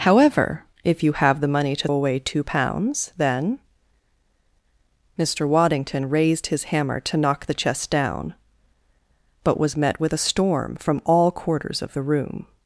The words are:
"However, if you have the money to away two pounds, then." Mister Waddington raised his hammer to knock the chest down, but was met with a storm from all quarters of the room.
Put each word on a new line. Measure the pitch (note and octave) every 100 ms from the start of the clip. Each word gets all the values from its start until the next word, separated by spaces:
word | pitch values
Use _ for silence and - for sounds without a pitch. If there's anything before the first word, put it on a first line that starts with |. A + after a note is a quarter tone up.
| F#3
"However, | G#3+ D4 - - D#3 - _
if | F3 E3
you | D3+
have | D3 C#3+ C#3+
the | C#3+
money | C#3+ C#3+
to | C#3+ D3
away | C#3+ C#3 C3
two | C3 D3+
pounds, | C#3+ D3 B2+ - A3 C#4+ - -
then." | C#3+ B2+ E3+ C4+ _ _ _ _ _ _ _ _ _ _ _ _ _ _ _ -
Mister | D#3+ - D3
Waddington | D#3+ E3+ D3 C3+ C#3 C3+
raised | D3+ D#3+ D#3+ -
his | D3+ -
hammer | D#3 C#3 B2
to | - D#3+
knock | D3 C#3+ -
the | -
chest | - - -
down, | D3 C3 C2+ - - _ _ _ _ _ _ _ _ _ _
but | E3+ -
was | D3+
met | D3+ C#3 -
with | D#3+
a | D#3+
storm | - - F#3+ D3 A2+ C3
from | - C#3+
all | - E3+ F3
quarters | F3 - D3+ - -
of | -
the | C#3+
room. | C#3 D3+ - - - _